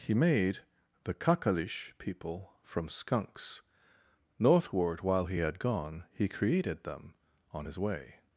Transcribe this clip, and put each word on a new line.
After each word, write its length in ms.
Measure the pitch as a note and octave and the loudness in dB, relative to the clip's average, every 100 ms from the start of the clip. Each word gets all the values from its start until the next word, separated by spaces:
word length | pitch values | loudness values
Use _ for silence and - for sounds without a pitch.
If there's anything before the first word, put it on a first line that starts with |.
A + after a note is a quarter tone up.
He 100 | - | 2
made 480 | A2+ E3+ B2+ F#2 G2 _ _ _ _ | 4 4 4 2 0 _ _ _ _
the 100 | - | -8
Kakalish 800 | - - F3 A2+ F2 D#2+ - - _ | 0 2 2 2 0 -2 -6 -12 _
people 540 | - F2+ E2 F2 F#2+ _ | -8 -6 -8 -8 -10 _
from 260 | _ - D#2+ | _ -6 -6
skunks. 720 | - - A#2+ F#2 - - - _ _ _ _ _ _ _ _ | -10 -2 -2 -2 -12 -12 -12 _ _ _ _ _ _ _ _
Northward 640 | A2+ F3 - F#2+ F2 E2+ | 6 6 4 0 0 0
while 240 | F#2+ F#2+ | 2 2
he 140 | F2+ F2+ | 2 0
had 220 | D#2+ D2+ | 0 0
gone, 460 | B2 G#2 D2+ D#2+ - | -2 0 -4 -10 -16
he 160 | - G2+ | -2 -2
created 540 | - G#2 F3+ F3 D#2+ | 2 0 2 -2 -6
them 320 | - C#2 - - _ _ _ | -8 -10 -14 -20 _ _ _
on 140 | D#2 | -8
his 160 | D2 D#2+ | -8 -4
way. 380 | G#2 E2 B1 - _ | -4 -4 -8 -20 _